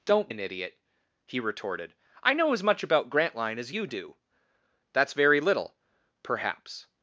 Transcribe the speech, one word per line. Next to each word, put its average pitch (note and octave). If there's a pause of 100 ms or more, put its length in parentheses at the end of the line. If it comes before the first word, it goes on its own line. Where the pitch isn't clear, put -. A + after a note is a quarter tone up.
"Don't G3+
an A2+
idiot," F#2 (480)
he B2+
retorted. G2 (280)
"I C4
know D#4
as F#3+
much G#3
about D3
Grantline A2+
as B2
you G3+
do." F2+ (760)
"That's C#3
very D3
little." D3 (480)
"Perhaps." - (160)